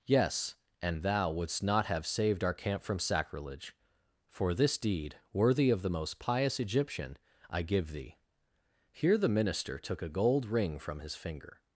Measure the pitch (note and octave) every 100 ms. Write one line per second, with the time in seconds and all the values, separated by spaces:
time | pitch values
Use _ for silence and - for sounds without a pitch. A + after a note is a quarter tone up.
0 | - C3 E2+ - - - _ _ F2 E2
1 | F#2+ G#2 F2 E2 E2+ - G2 G#2 G#2 E2
2 | - - G#2+ F#2 F2+ F2+ G#2 G2+ - F#2+
3 | - F2 D#2 D2+ C#2+ C#2 - _ _ _
4 | _ _ _ - F#2 F2 C#3+ - A2 F2+
5 | D2 - _ G2 A2+ B2+ C3+ G#2+ F#2 E2
6 | D#2+ - - B2 C3+ - G#2+ A#2+ C#3+ -
7 | C2+ C#2 _ _ - F2 E2+ G2 D#2 D2+
8 | C2+ - _ _ _ _ _ _ _ -
9 | D#3+ F#3+ F3+ G#2+ G#2 D#2+ - C#2 - F#2
10 | E2 E2+ A2+ C#3 A2 A2+ F#2 D2+ - D2+
11 | D2+ - F2 D2+ D2+ - _